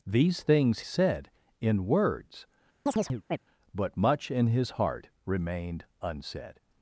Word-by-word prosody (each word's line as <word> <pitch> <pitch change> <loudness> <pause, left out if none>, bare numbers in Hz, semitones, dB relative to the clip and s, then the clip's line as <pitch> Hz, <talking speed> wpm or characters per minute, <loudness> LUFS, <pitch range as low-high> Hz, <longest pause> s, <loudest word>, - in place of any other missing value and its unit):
These 150 - +3
things 140 -8 +5
said 185 -1 0 0.3
in 110 -5 +1
words. 170 - +1 1.3
But - - -3
much 115 +10 +2
in 125 -3 +3
his 125 +1 +2
heart - - -2 0.2
remained 85 -2 -4 0.2
unsaid. 75 -4 -8
115 Hz, 105 wpm, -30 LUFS, 90-145 Hz, 1.3 s, things